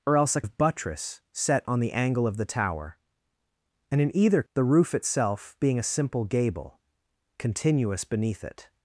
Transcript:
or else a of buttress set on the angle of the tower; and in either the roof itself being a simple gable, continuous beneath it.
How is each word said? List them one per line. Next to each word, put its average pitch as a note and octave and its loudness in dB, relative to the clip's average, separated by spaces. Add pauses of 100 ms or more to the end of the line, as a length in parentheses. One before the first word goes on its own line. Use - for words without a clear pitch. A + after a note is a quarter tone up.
or D3 4
else D3 2
a D3 0
of - -10
buttress - -2 (120)
set - 0
on B2 0
the A#2 -2
angle B2 0
of G#2 -2
the G#2+ -2
tower; D#2+ -4 (920)
and C#3 2
in D3 0
either G3 4
the C3+ 2
roof D3+ 4
itself G#2+ -2
being C3+ 2
a A2+ -4
simple B2+ -2
gable, A2+ -2 (600)
continuous A#2 0
beneath A2 -2
it. - -14 (160)